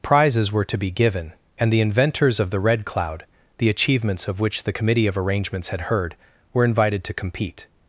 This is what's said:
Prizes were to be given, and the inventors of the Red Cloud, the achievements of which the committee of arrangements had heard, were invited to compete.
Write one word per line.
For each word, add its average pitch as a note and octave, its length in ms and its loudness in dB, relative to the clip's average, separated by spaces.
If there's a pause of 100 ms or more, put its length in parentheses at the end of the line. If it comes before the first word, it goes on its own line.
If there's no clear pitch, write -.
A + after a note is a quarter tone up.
Prizes B2+ 500 2
were G#2 140 0
to - 120 -4
be G2 120 -4
given, F#2 440 0 (260)
and A2+ 120 2
the A2+ 100 4
inventors A#2+ 580 2
of F#2+ 100 0
the G2 100 -2
Red A2 260 0
Cloud, E2 400 -6 (340)
the A#2 100 2
achievements G#2+ 580 0
of F#2+ 120 -6
which G#2+ 240 -2
the G2+ 100 -2
committee A2+ 360 2
of F#2+ 100 -2
arrangements F#2+ 520 -2
had F2+ 120 -4
heard, F2+ 340 -2 (380)
were B2 120 4
invited G#2+ 380 2
to - 100 -8
compete. - 540 -8 (200)